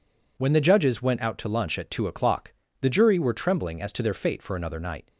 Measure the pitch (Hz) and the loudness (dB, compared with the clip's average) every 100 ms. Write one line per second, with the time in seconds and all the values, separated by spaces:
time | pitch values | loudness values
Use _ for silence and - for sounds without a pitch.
0 | _ _ _ _ 135 151 143 202 147 117 | _ _ _ _ 2 4 6 4 4 2
1 | 127 123 117 - 107 110 101 - 85 - | -2 0 -4 -6 -4 -2 -2 -6 -6 -4
2 | 95 - 120 95 - _ _ _ 135 139 | -4 0 0 0 -6 _ _ _ 0 4
3 | 226 185 131 110 - 185 87 82 101 - | 4 4 0 0 -2 -2 -2 -4 -6 -2
4 | 113 95 175 - - 92 82 82 87 78 | -2 -2 -4 -4 -6 -6 -4 -6 -6 -8
5 | _ | _